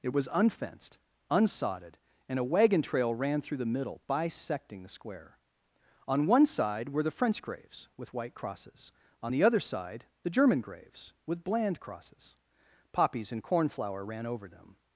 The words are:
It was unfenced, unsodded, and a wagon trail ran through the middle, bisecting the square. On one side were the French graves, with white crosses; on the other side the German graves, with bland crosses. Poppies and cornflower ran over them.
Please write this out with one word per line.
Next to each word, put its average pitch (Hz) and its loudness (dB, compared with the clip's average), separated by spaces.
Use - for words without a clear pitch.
It 127 -2
was 139 0
unfenced, - 0
unsodded, 101 0
and 131 -2
a 127 0
wagon 180 6
trail 123 0
ran 139 0
through 147 -6
the 127 -2
middle, 117 -2
bisecting 143 -4
the 95 -16
square. 85 -14
On 143 2
one 262 8
side 113 -2
were 147 0
the 151 2
French 226 0
graves, - -12
with 123 -12
white 120 -6
crosses; - -12
on 120 -4
the 135 2
other 226 4
side 95 -8
the 175 -4
German 208 6
graves, - -16
with 170 -6
bland 208 -2
crosses. - -16
Poppies 131 0
and 113 -6
cornflower 113 -2
ran 113 -6
over 107 -8
them. 87 -20